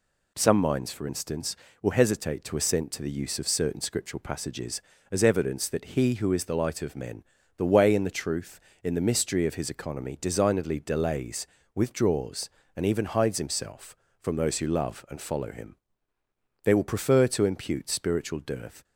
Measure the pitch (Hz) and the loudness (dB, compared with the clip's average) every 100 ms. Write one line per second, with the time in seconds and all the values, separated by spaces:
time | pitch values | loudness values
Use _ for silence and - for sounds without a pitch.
0 | _ _ _ - 113 107 82 69 64 - | _ _ _ 2 4 4 2 -2 -6 -10
1 | 73 - - 78 80 - - _ 101 120 | -10 -10 -8 -8 -8 -12 -18 _ 0 4
2 | 117 104 80 71 - 76 - 82 73 - | 4 2 -2 -6 -6 -4 0 0 -2 -6
3 | 71 71 69 - 71 - 78 - - - | -6 -4 -4 -4 -2 0 0 -2 -6 -6
4 | - 69 - 71 78 64 60 - _ _ | -6 -12 -8 -6 -6 -8 -8 -8 _ _
5 | _ 95 113 95 67 67 - - - - | _ 4 4 6 0 -2 -4 -6 -4 0
6 | 127 117 101 90 - 82 80 80 76 69 | 2 2 0 0 0 -2 -2 -2 -8 -8
7 | 62 55 _ _ _ - 90 101 104 104 | -10 -10 _ _ _ -4 6 8 8 4
8 | 95 - 90 82 - - _ _ 90 85 | 0 -4 -4 -4 -6 -20 _ _ -2 2
9 | 95 117 - 95 82 - 78 76 82 69 | 2 2 0 0 0 -2 -8 -8 -8 -8
10 | 64 71 90 87 101 95 80 78 - 78 | -8 -6 -2 2 4 2 -2 -4 -2 0
11 | 82 73 60 - - _ _ - 120 - | 0 -2 -6 -10 -12 _ _ -2 -2 2
12 | 110 76 60 - - _ _ - 95 110 | 2 2 -2 -10 -12 _ _ -2 0 0
13 | 104 113 113 95 71 - - - - - | 0 2 2 0 -4 -6 -8 -14 -20 -20
14 | _ _ - 80 80 - 78 82 67 55 | _ _ -4 0 0 0 0 0 -2 -6
15 | - 73 - 73 60 - 53 - _ _ | -16 -14 -6 -6 -6 -10 -16 -18 _ _
16 | _ _ _ _ _ _ - 104 95 110 | _ _ _ _ _ _ 4 4 4 -4
17 | - 131 127 - 101 92 - 73 - - | 4 6 6 4 0 0 -4 -4 -4 -4
18 | 87 85 - 78 71 67 57 - _ | -2 -2 -2 -8 -6 -8 -10 -16 _